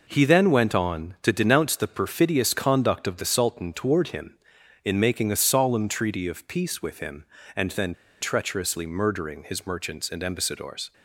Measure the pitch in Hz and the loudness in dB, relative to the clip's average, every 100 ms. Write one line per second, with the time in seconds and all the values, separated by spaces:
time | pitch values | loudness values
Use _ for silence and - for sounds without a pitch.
0 | _ 143 139 175 202 131 110 101 87 82 | _ 2 6 6 6 4 4 2 0 -2
1 | 82 - - 113 110 139 147 - 107 - | -8 -2 0 2 6 6 4 -2 -4 -4
2 | 95 - 165 151 110 - 135 135 117 90 | -6 2 2 4 0 0 2 4 2 0
3 | 101 90 95 - 120 - 87 - 127 160 | -4 -6 -2 2 0 0 -8 -4 0 0
4 | 165 78 - _ _ _ _ _ 104 98 | 0 -6 -12 _ _ _ _ _ -2 2
5 | 113 120 110 101 - 135 131 117 104 - | 2 2 0 2 2 2 2 0 -2 -2
6 | 110 95 87 82 - 180 180 - 82 - | -2 -2 -6 -8 -8 -6 -6 -6 -8 -8
7 | 78 71 - - - - 92 - 92 87 | -12 -12 -18 -20 -10 -6 -4 -2 -4 -6
8 | _ _ - 120 - 98 87 - 82 87 | _ _ -4 -2 -2 -6 -4 -6 -6 -2
9 | 104 92 78 73 - 92 - 87 - 78 | -2 -2 -8 -10 -10 -10 -6 -8 -8 -10
10 | - 87 90 85 - - 71 73 - _ | -10 -6 -6 -4 -6 -6 -12 -12 -14 _